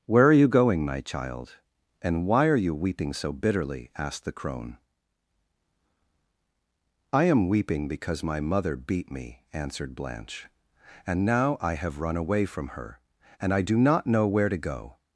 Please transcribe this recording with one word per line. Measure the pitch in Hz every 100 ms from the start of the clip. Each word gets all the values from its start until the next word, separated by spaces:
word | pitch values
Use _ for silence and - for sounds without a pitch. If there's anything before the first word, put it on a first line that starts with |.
"Where | - 113 139
are |
you | 151 143
going, | 123 123 85
my | 73 67
child? | - 71 65 62 62 - _ _ _ _
And | 90 82
why | 90 117 156
are |
you | 139 90
weeping | 76 92 - 71
so | 67 73
bitterly?" | 71 107 101 71 65 60 -
asked | 73 -
the | -
crone. | - 78 64 60 60 _ _ _ _ _ _ _ _ _ _ _ _ _ _ _ _ _ _ _ _ _ _ _
"I | 131
am | 175 139 90
weeping | 107 - 76 71
because | 73 - 78
my | 80 76
mother | 76 98 87
beat | 67 64 92 -
me," | 67 60 57 _
answered | 78 71 - 69
Blanche; | 64 67 57 55 - - _ _ _ - -
"and | - 87
now | 101 120 139 147
I | 82
have | 80 85 73
run | 82 85
away | 82 104
from | 98 - 69
her, | - 55 55 _ _ _ -
and | 95
I | 98
do | 95 113
not | 135 160 -
know | 113 104
where | 104 104
to | 90
go." | 76 64 53 - _